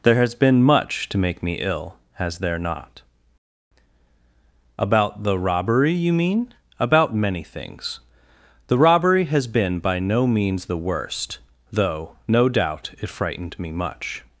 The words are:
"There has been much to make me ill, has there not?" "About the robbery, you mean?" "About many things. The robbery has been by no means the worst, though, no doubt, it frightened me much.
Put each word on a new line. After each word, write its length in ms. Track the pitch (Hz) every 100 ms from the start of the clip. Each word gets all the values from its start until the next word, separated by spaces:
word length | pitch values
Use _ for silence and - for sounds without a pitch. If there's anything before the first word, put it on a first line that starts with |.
"There 120 | 120
has 180 | 117 123
been 300 | - 135 127
much 460 | 131 143 - - -
to 80 | 101
make 260 | 90 82
me 160 | 87 85
ill, 360 | 95 80 82 - _
has 260 | - 87 82
there 180 | 90 85
not?" 460 | 85 76 - - _ _ _ _ _ _ _ _ _ _ _ _ _ _ _ _ _ -
"About 440 | 101 110 104 -
the 140 | 104 95
robbery, 560 | 92 87 95 120 147
you 180 | 175 170
mean?" 420 | 170 175 208 240 - _ _
"About 340 | 120 156 160
many 300 | 110 104 90
things. 560 | - - 60 - - - _ _ _ _ _ _ _
The 100 | 127
robbery 480 | 160 170 180 185
has 220 | 160 151 123
been 320 | 113 92 90
by 200 | 95 90
no 260 | 95 113
means 400 | 127 110 101 92
the 120 | - 85
worst, 640 | 85 80 - - - - _ _ _
though, 440 | 107 95 78 80 - -
no 220 | 113 127
doubt, 420 | 120 82 78 - -
it 100 | 101
frightened 500 | - 90 - 87 -
me 120 | 85
much. 520 | 82 85 - - - - _